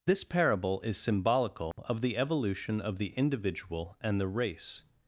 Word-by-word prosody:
This 190 +2 +5
parable 95 - +2
is 110 -4 -1
symbolical 105 -5 +1
of 115 -2 -1
the 125 -3 0
evolution 115 - 0
of 105 -2 -4
the 100 -3 -3
individual 100 - -1
and 105 -3 0
the 95 - 0
race. 100 -5 -2
105 Hz, 155 wpm, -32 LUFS, 95-125 Hz, -, This